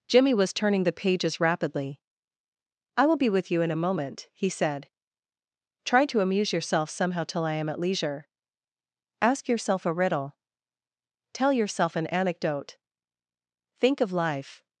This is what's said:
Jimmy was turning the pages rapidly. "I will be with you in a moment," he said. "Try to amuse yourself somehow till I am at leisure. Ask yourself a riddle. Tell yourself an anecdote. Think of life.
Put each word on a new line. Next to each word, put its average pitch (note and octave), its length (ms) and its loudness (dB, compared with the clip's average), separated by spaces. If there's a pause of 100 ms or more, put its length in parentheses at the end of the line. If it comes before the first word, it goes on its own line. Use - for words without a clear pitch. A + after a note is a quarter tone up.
Jimmy C4 260 6
was G3 200 2
turning G3+ 300 0
the E3+ 100 2
pages F#3 460 -2
rapidly. D3 600 -2 (960)
"I C4 80 4
will D#4 120 4
be C4+ 120 2
with F#3+ 220 0
you E3+ 100 2
in E3 100 0
a E3 140 -2
moment," E3+ 480 -4
he F#3+ 160 -2
said. D3 400 -4 (960)
"Try C4 220 4
to A#3+ 120 0
amuse F#3+ 340 2
yourself D#3+ 360 0
somehow F3+ 340 -2
till E3 220 -4
I D#3 80 -2
am D#3 160 -4
at D3+ 100 -6
leisure. E3 480 -4 (960)
Ask B3 260 2
yourself G#3+ 380 -2
a F3 80 0
riddle. D#3+ 420 -2 (1000)
Tell C#4 200 2
yourself G3+ 420 0
an E3 120 -2
anecdote. E3+ 680 -4 (1000)
Think C4+ 260 0
of G3+ 100 0
life. E3 520 -4 (160)